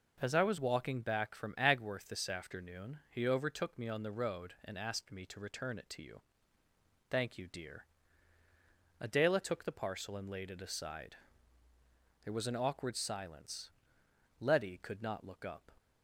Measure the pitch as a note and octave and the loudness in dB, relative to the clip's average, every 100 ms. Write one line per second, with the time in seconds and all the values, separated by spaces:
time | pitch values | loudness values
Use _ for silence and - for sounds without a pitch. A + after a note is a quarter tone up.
0 | _ - B2 D#3 G3 F#3+ C3 B2 C#3+ B2+ | _ -2 4 6 6 4 4 4 2 -2
1 | A2+ G#2+ G#2+ - A2 - C3+ C3 G#2+ G2 | 2 2 0 -4 -6 4 6 6 2 -6
2 | - G2 - F#2 - F#2 F2 F2+ G#2 D3+ | -6 -4 -2 -2 -4 -8 -8 -8 -8 -10
3 | _ - A#2+ C3 D3 - E3+ - A#2 A2 | _ 0 4 4 2 -2 -4 -2 -4 -2
4 | G#2+ G#2 A#2+ F2+ F2 - - G2 A2 A2 | -4 0 0 0 -8 -12 -10 -4 -2 -4
5 | - G2 F#2 - G2+ - C3 G#2+ - - | -6 -12 -10 -8 -8 -4 -4 -4 -8 -12
6 | C#2 A1 _ _ _ _ _ _ _ _ | -12 -14 _ _ _ _ _ _ _ _
7 | _ C3 B2 - F2+ F2 D2+ D#2 - _ | _ 2 2 -4 -10 -8 -10 -12 -16 _
8 | _ _ _ _ _ _ _ _ _ _ | _ _ _ _ _ _ _ _ _ _
9 | A2+ C#3+ E3 F#3+ - - - - G2 F#2 | 2 6 8 6 2 -2 -2 -2 -2 -2
10 | - G2+ G2 F#2+ F#2+ F2+ F#2 - D#2 D#2 | -4 -4 -4 -4 -4 -8 -6 -6 -4 -8
11 | B1+ - - - - - - _ - _ | -10 -16 -20 -20 -20 -20 -20 _ -20 _
12 | _ _ - A2 A2+ A#2+ C3 C#3 B2+ - | _ _ -4 -2 0 2 2 2 -2 -2
13 | - G2+ F#2 D2 - - - _ _ _ | -2 -4 -6 -10 -10 -10 -10 _ _ _
14 | _ _ _ _ A#2+ D3+ G2+ F2+ - G2+ | _ _ _ _ 6 6 4 -8 -6 -4
15 | A2+ G#2 G2 F2+ G2 D#2+ - - _ _ | -2 -2 -6 -8 -8 -8 -14 -20 _ _